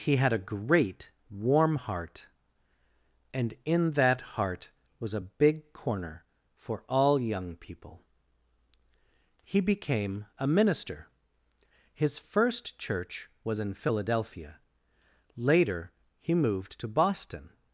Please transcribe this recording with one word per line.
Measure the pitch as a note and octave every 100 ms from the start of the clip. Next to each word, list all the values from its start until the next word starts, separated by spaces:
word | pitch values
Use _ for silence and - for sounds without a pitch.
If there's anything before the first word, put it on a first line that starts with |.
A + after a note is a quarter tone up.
He | -
had | C#3 C3
a | A2+
great, | F#2+ G2+ A2 E3+ G#2 - - _ _
warm | G2+ A2+ D3 D#3+
heart, | D3 - F#2 E2 - - _ _ _ _ _ _ _ _ _ _
and | C3 A#2 -
in | - E3+ E3
that | D3 B2+ B2+ - -
heart | G2 F2+ - _ _ _
was | A2+
a | G#2
big | F2+ _ D3 D#3 -
corner | - - G2+ E2+ D#2 _ _ _ _
for | - G#2+ -
all | C3 C#3 C#3+
young | A#2 G2 F2+ D#2+
people. | - E2+ E2+ D#2+ _ _ _ _ _ _ _ _ _ _ _ _ _ _
He | - G3
became | F#3 G3+ - A#2 G2+ G2+ G#2 -
a | C3+
minister. | E3+ G#3+ D#3+ - D#2 - _ _ _ _ _ _ _ _ -
His | D3 -
first | - G#3 A#3+ - - -
church | - G2 F2+ - - _
was | A2+ G#2+
in | G#2
Philadelphia. | G2 C#3 G#2+ G2+ A2+ A2 F2+ D2 - _ _ _ _ _ _ _ -
Later | B2 E3+ D3 F2 F2 _ _ _
he | -
moved | E3+ B2+ F#2+ F#2+ -
to | A2
Boston. | A2+ F#3 F#3+ - D2+ D2 _ _